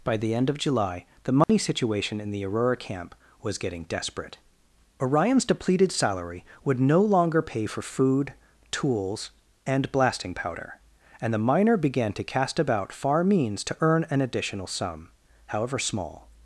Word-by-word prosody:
By 110 - 0
the 110 +1 -2
end 125 +5 +1
of 145 - -1
July 105 - -1 0.2
the - - -2
money 165 +11 +6
situation 110 - -1
in 105 0 -8
the 100 -1 -5
Aurora 115 +6 +1
camp - - -11 0.3
was - - -4
getting 85 -1 -6
desperate. 80 - -7 0.6
Orion's 210 - +4
depleted 190 -1 +3
salary 90 - -2 0.2
would 135 -3 +1
no 145 +7 +6
longer 170 -6 +4
pay 110 -2 -5
for - - -7
food, 135 0 +1 0.4
tools, 105 -7 -2 0.4
and 135 +1 0
blasting 125 -9 +1
powder, - - -8 0.4
and 115 - -2
the 110 0 0
miner 200 - +5
began 130 - 0
to - - -6
cast 130 +4 -2
about 110 - 0
far 145 +5 +1
means 145 - +2
to - - -5
earn 160 0 +4
an 140 -1 +1
additional 110 -6 -3
sum, 85 -2 -6 0.4
however - - -3
small. - - -4
130 Hz, 160 wpm, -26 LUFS, 105-160 Hz, 0.6 s, money